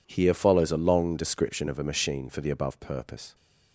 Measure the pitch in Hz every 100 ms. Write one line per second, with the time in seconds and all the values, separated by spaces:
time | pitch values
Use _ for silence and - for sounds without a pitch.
0 | _ - 90 87 101 92 80 80 85 87
1 | 85 82 82 - - - 76 69 73 73
2 | - 69 64 - 73 67 69 - - 69
3 | - 64 - _ _ _ _